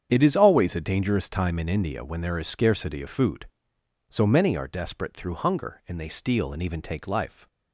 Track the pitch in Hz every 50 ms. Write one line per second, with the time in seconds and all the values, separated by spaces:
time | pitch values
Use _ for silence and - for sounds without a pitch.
0 | _ _ 123 123 143 151 - 196 208 208 180 131 98 87 - 90 78 - 95 98
1 | 95 98 104 98 - - - 98 92 87 85 82 80 80 92 107 92 78 65 58
2 | 62 71 82 85 85 87 85 82 78 - - - 117 110 104 - - 82 73 69
3 | 69 - - - 131 95 65 - - - _ _ _ _ _ _ _ _ _ _
4 | _ _ - - 107 101 117 160 196 185 107 76 67 65 - 92 87 - - -
5 | 95 - _ - - 90 85 - - 170 190 170 - - - _ _ - 87 85
6 | 80 78 - - - 127 123 113 80 69 71 78 90 87 82 80 - - 82 73
7 | - 98 98 110 - - - - - _ _ _ _ _